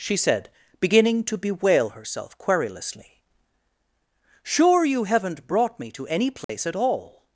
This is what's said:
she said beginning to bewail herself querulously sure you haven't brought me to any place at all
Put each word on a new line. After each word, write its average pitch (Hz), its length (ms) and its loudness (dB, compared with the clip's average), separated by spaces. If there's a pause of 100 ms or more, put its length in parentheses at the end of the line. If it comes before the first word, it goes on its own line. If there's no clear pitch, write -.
she 202 160 -2
said 117 320 -2 (300)
beginning 220 440 4
to 220 140 -4
bewail 180 520 2
herself 107 460 -12
querulously - 840 -4 (1200)
sure 349 420 4
you 269 200 0
haven't 190 420 -2
brought 226 340 0
me 113 120 -12
to 135 160 -12
any 214 240 0
place - 340 -10
at 170 100 -4
all 202 460 -4 (140)